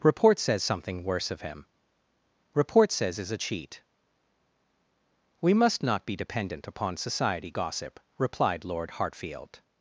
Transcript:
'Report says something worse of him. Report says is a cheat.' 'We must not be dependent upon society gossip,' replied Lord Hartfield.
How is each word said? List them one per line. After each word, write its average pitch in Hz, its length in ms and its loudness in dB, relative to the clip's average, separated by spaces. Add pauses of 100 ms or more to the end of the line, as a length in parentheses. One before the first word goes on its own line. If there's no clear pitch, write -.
'Report 208 360 6
says 107 240 0
something 90 400 -4
worse 90 260 -2
of 87 120 -8
him. 90 240 -10 (880)
Report 202 380 6
says 95 280 -2
is 95 120 -6
a 110 60 -2
cheat.' - 460 -8 (1600)
'We 175 140 4
must 233 280 4
not 113 220 0
be 104 100 -4
dependent 92 520 -6
upon 98 300 -4
society 92 540 -4
gossip,' 80 480 -6 (180)
replied 101 460 0
Lord 82 280 -4
Hartfield. 78 680 -8 (200)